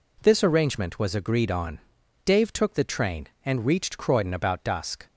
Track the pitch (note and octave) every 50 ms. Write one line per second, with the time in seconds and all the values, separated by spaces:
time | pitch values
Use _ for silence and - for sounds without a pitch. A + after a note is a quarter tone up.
0 | _ _ _ - - G#3+ A3 - - F3+ D3+ D#3+ D#3+ C#3 - - G2 E2+ - -
1 | A2 G2 G2 G#2 F2+ - A2+ A#2+ A#2 F#2+ F2+ F2 E2+ D#2+ D2+ - _ _ _ _
2 | _ _ _ _ _ - G3 G#3 A3+ G#3 _ - A3 G3+ _ - C3+ - - -
3 | A#2+ F#2+ E2+ D#2 C#2+ - _ _ _ C#3 C3+ B2+ G#2 B2+ E3 F#3 - - - -
4 | - - C#3 A2+ G2 F#2 F#2 F2 - F#2+ F2+ F2 _ - F#2+ E2+ - - - -
5 | - _ _